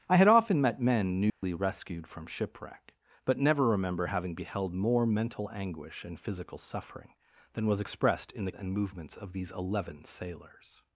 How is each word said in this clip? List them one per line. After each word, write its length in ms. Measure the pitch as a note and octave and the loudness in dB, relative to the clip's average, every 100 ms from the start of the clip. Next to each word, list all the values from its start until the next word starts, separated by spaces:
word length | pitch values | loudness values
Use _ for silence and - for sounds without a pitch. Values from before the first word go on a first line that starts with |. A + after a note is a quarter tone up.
| - | 6
I 80 | F3 | 8
had 100 | F#3+ | 10
often 320 | A3+ A3+ E3 | 8 6 2
met 220 | C3+ B2+ | 2 2
men 400 | B2 A#2+ F#2+ F#2 | 2 4 2 2
newly 320 | G#2 - F#2+ | 0 0 -4
rescued 520 | E2+ G2 - - E2 | 0 -2 -2 -8 -10
from 220 | D#2+ - D#2 | -8 -12 -12
shipwreck, 720 | - G#2 - - - - _ _ _ | -6 -6 -6 -16 -16 -20 _ _ _
but 140 | - C3 | -2 2
never 300 | C#3+ D3 B2 | 4 4 4
remember 400 | G2+ F#2 F2 F2 | 4 2 0 0
having 280 | F#2 F2+ | -2 -4
beheld 380 | E2 E2+ G2+ F#2+ | -6 -6 -4 -2
more 320 | F2+ G#2+ A#2+ | 0 2 2
mental 440 | A#2 G#2+ A2+ - G#2 | 2 0 -2 -4 -8
anguish 520 | G#2 F#2+ D#2+ D2+ - | -6 -6 -6 -10 -12
and 160 | F2 E2 | -12 -8
physical 380 | - F#2 E2 - | -6 -6 -8 -10
suffering 560 | - G2+ - - - _ _ _ _ | -8 -8 -10 -18 -18 _ _ _ _
than 140 | - A2 | -2 0
was 140 | G2+ | 0
expressed 520 | G#2 - B2+ F2+ - | 0 0 0 0 -6
in 140 | - | -6
the 60 | F#2+ | -6
and 180 | - F#2+ | -4 -4
movements 460 | G2 G2 F#2 D#2 - | -2 -2 -6 -12 -12
of 160 | G2 | -10
these 180 | F#2+ F#2 | -8 -6
eleven 540 | G2 F#2 G2+ F#2 D2+ | -6 -4 -4 -4 -12
sailors." 760 | - - F2+ D#2+ - - - - _ | -12 -10 -10 -10 -16 -20 -20 -20 _